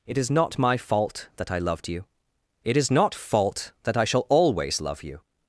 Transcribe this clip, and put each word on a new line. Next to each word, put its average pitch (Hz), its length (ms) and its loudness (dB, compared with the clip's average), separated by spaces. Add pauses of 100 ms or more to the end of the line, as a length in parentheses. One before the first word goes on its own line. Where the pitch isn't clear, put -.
It 123 120 -4
is 135 140 -2
not 160 260 2
my 123 200 2
fault - 600 -2
that - 140 -8
I 90 80 -2
loved 87 280 -4
you. 87 180 -8 (580)
It 120 120 0
is 135 140 2
not 175 240 4
fault - 580 -2 (120)
that 113 140 0
I 113 60 2
shall 123 260 0
always 113 520 2
love 73 220 -6
you. 71 160 -12 (280)